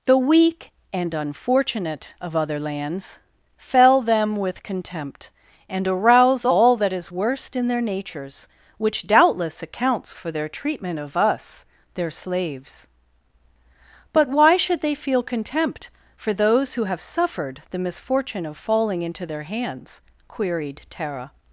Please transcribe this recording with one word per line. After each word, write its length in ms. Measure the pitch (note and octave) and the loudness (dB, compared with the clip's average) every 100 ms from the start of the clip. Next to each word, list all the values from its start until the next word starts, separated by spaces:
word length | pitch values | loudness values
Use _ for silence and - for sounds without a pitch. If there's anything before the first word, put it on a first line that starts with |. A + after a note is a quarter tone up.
| - | 6
The 100 | C4 | 4
weak 540 | B3+ D#4+ E4 E4 - _ _ | 6 6 6 2 -20 _ _
and 220 | F#3 F3 | -4 -2
unfortunate 1000 | D#3+ D3 C#3+ - C4 C4 A3+ E3+ D#3 - - | -2 -4 -6 0 2 2 -2 -4 -6 -10 -12
of 160 | F3 | -4
other 240 | D#3+ D3+ D3 | -2 0 -2
lands 600 | D3+ D3 D3 F3+ - - _ _ _ | -4 -4 -4 -6 -8 -20 _ _ _
fell 460 | _ - B3+ B3+ C4+ | _ 0 6 8 6
them 340 | A3+ A3 G#3+ | 2 2 2
with 280 | G#3 F#3+ - | 0 -2 -4
contempt 680 | - F#3 F3+ E3+ C#3+ - - _ _ _ _ | -6 -6 -6 -8 -8 -12 -20 _ _ _ _
and 180 | F#3+ F#3+ | -4 -2
arouse 560 | F#3 A3 A#3+ B3+ C4 | 2 6 6 6 4
all 320 | A#3 F3+ A#3+ A#3 | 2 4 4 4
that 140 | G3+ | 0
is 220 | F3+ - | -2 -6
worst 420 | F3+ G#3+ C4+ - | -2 -2 -2 -6
in 140 | B3+ B3 | -4 -2
their 140 | A#3+ | -2
natures, 640 | A3+ F#3+ G3 D3 C#3 - - _ _ _ | -2 -4 -6 -10 -12 -14 -20 _ _ _
which 300 | G#3+ - - | -2 -2 4
doubtless 540 | G#3+ E4+ F#3 E3 - | 6 6 2 -4 -6
accounts 520 | D#3+ - B3+ A#3 - | -14 -4 -2 -2 -6
for 180 | - E3+ | -10 -6
their 160 | D#3 D3+ | -4 -6
treatment 520 | - C#4+ D4+ F3+ D#3+ | -4 -6 -4 -6 -6
of 180 | D3 E3+ | -4 0
us, 480 | G#3 C#3 - - - _ _ | 2 0 -8 -18 -20 _ _
their 160 | - E3+ | -6 -6
slaves." 760 | - F#3 F3+ F3 C3+ C3+ - - _ _ _ _ _ _ _ _ _ - - _ | -6 -4 -2 -2 -6 -12 -20 -20 _ _ _ _ _ _ _ _ _ -20 -20 _
"But 160 | D#4+ C#4 | 2 2
why 260 | C#4+ D4+ | 6 6
should 240 | F4+ - F4+ | 6 2 0
they 160 | D4+ | 0
feel 260 | C#4+ - B3+ | -2 0 0
contempt 720 | A#3+ A#3 G#3+ D4+ D#4+ - - _ _ | 0 -6 -2 -2 -2 -4 -16 _ _
for 180 | _ - | _ -4
those 420 | G3+ G#3+ A#3+ C4+ | 2 4 4 2
who 100 | - | -2
have 160 | G3+ F3 | -2 -4
suffered 640 | - - E4+ - C#3 C3 - | -4 -2 -2 -2 -6 -8 -10
the 80 | F3+ | -4
misfortune 680 | F3+ - - C4 C4 G3+ | -4 -6 -2 -2 -2 -6
of 120 | D#3+ D3+ | -8 -8
falling 440 | - A3 A3 F3+ | 0 0 2 -2
into 240 | E3+ E3+ | -4 -6
their 180 | E3+ D3+ | -8 -8
hands?" 580 | D3+ A3 A#3 C3 C#3+ - _ _ _ | -6 -6 -6 -8 -14 -20 _ _ _
queried 580 | - F#3+ E3+ D3 C#3 - | -6 -2 -2 -4 -10 -16
Tara. 440 | - D3+ C3+ C3 _ _ | -8 -8 -6 -12 _ _